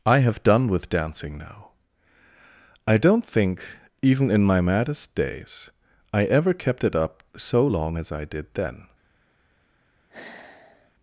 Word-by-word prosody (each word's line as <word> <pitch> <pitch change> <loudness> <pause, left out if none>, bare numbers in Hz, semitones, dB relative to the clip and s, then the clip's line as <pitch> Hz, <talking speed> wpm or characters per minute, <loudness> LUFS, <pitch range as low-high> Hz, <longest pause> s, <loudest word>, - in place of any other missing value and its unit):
I - - +6
have 120 -5 +1
done 115 +5 +5
with 90 -5 -2
dancing 80 -3 -4
now. 80 - -18 1.1
I 110 - +6
don't 205 - +4
think, 95 -5 0 0.4
even 135 0 +3
in 105 -1 +4
my 95 -2 +4
maddest 105 +12 -1
days, - - -5 0.4
I 100 -1 +2
ever 155 - +3
kept 125 -7 -3
it - - +1
up 80 0 -2
so 120 +3 +2
long 80 - -2
as 80 - -8
I 75 0 -7
did 75 0 -11
then. - - -7
100 Hz, 135 wpm, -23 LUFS, 80-130 Hz, 1.1 s, I